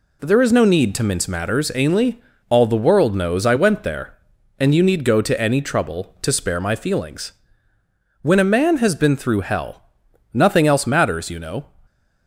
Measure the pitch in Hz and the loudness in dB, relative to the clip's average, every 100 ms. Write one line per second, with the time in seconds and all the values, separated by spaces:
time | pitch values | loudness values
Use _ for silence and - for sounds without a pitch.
0 | _ _ 143 214 254 240 220 175 113 98 | _ _ 0 2 4 4 4 4 2 0
1 | 110 90 - 87 85 120 151 131 143 190 | -2 -2 -4 -6 -4 -4 -4 -2 0 0
2 | 247 226 _ _ _ 120 117 113 123 202 | -2 -4 _ _ _ 2 2 2 2 2
3 | 135 98 87 90 117 123 202 208 - 71 | 2 0 -2 -2 0 2 0 0 -4 -8
4 | 67 _ _ _ _ _ 135 151 185 185 | -12 _ _ _ _ _ 2 4 2 0
5 | 123 110 107 123 110 135 139 110 78 85 | 0 0 0 -2 0 -2 -2 -4 -4 -8
6 | - _ - - - 87 95 110 180 180 | -12 _ -6 -4 -4 -4 -4 -4 -4 -4
7 | 80 73 - _ _ _ _ _ _ _ | -6 -14 -16 _ _ _ _ _ _ _
8 | _ _ 139 190 190 220 320 311 226 151 | _ _ 0 2 4 2 2 2 0 0
9 | 151 135 - 104 - 95 64 - _ _ | 0 0 -2 -2 -2 -6 -6 -14 _ _
10 | _ _ _ 113 190 180 151 143 - 147 | _ _ _ 0 2 4 2 2 0 0
11 | 135 82 - 85 80 104 - _ _ _ | 0 -4 -8 -12 -10 -12 -12 _ _ _
12 | _ _ | _ _